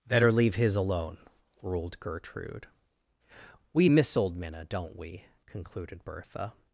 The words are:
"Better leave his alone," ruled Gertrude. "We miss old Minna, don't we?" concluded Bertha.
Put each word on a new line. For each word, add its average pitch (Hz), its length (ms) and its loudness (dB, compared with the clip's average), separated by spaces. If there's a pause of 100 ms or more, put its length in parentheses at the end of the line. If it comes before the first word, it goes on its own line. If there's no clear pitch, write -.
"Better 120 240 6
leave 113 240 4
his 107 200 2
alone," 90 420 -2 (440)
ruled 87 380 -6
Gertrude. - 680 -10 (1040)
"We 175 160 6
miss 147 300 6
old 92 200 0
Minna, 80 280 -10
don't 82 340 -8
we?" 85 300 -12 (200)
concluded 87 580 -12
Bertha. 90 500 -10 (180)